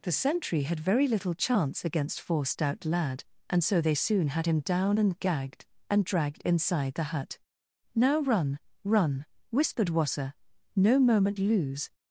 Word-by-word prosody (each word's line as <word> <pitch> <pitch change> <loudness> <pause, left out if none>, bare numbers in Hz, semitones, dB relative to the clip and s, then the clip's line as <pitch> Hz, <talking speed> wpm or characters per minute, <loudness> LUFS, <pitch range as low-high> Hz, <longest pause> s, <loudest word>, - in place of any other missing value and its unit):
The 180 - -3
sentry 270 - 0
had 160 +3 -3
very 215 - +2
little 200 -8 -1
chance 180 - 0
against 155 -2 -2
four 155 -5 -1
stout 140 +3 -2
lad, 155 -5 -2 0.3
and 175 -1 +3
so 175 +1 +3
they 160 -1 +2
soon 170 +1 +1
had 165 +4 -2
him 160 -2 +2
down 185 +6 +1
and 200 -4 +1
gagged, 140 -8 -3 0.2
and 205 -1 +3
dragged 155 -6 -2
inside 165 -5 +1
the 165 - -2
hut. 150 -3 -5 0.6
"Now 270 +6 +4
run, 175 - 0 0.2
run," 165 -10 +1 0.2
whispered 235 - +1
Wasser, 145 -4 -1 0.4
"no 215 +8 +5
moment 205 -5 +4
lose." 175 -9 0
175 Hz, 160 wpm, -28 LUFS, 150-205 Hz, 0.6 s, no